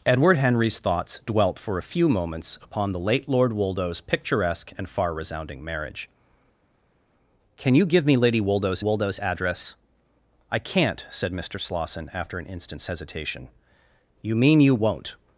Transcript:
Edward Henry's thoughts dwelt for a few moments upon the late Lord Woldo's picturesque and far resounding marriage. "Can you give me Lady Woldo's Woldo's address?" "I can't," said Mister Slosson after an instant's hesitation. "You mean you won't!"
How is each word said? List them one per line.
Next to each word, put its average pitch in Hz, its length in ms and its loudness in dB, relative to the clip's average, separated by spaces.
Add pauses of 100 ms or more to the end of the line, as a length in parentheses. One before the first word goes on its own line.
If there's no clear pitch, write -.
Edward 143 340 4
Henry's 120 420 2
thoughts 87 480 -2
dwelt 101 320 2
for 98 180 -6
a 85 60 -4
few 170 260 0
moments 85 540 -2
upon 101 280 -4
the 90 80 -4
late 110 300 -2
Lord 127 240 2
Woldo's 95 480 -2
picturesque - 760 -2
and 95 140 -8
far 87 240 -2
resounding 78 500 -8
marriage. 78 460 -8 (1500)
"Can 131 200 2
you 190 100 6
give 160 180 4
me 143 120 6
Lady 117 240 4
Woldo's 98 420 0
Woldo's 104 400 0
address?" 92 580 -4 (760)
"I 113 80 -2
can't," - 500 -2
said 90 240 -2
Mister 92 240 -6
Slosson 82 560 -6
after 90 240 -6
an 85 80 -8
instant's - 440 -8
hesitation. 78 600 -8 (760)
"You 110 140 -2
mean 143 240 6
you 139 160 8
won't!" 101 400 -2 (220)